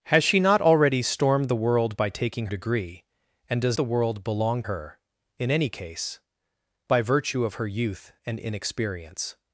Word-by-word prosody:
Has 160 Hz, 0 st, +5 dB
she 195 Hz, +5 st, +6 dB
not 195 Hz, +3 st, +5 dB
already 150 Hz, -5 st, +6 dB
stormed 135 Hz, +2 st, +2 dB
the 125 Hz, -, +1 dB
world 115 Hz, -1 st, +1 dB
by 105 Hz, 0 st, 0 dB
taking 115 Hz, +2 st, -4 dB
degree, 100 Hz, -3 st, -4 dB, 0.4 s
and 120 Hz, 0 st, -1 dB
does 125 Hz, -2 st, +1 dB
the 150 Hz, -, +1 dB
world 115 Hz, -4 st, -1 dB
belong 110 Hz, +3 st, -1 dB
her, 95 Hz, -10 st, -8 dB, 0.4 s
in 125 Hz, +1 st, -1 dB
any 150 Hz, -2 st, +2 dB
case, 80 Hz, -5 st, -7 dB, 0.7 s
by 125 Hz, -2 st, +4 dB
virtue 130 Hz, 0 st, +1 dB
of 105 Hz, -5 st, -4 dB
her 115 Hz, 0 st, -4 dB
youth 105 Hz, -2 st, -5 dB
and 115 Hz, -2 st, -5 dB
inexperience? 100 Hz, -6 st, -5 dB
115 Hz, 165 wpm, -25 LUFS, 105-130 Hz, 0.7 s, she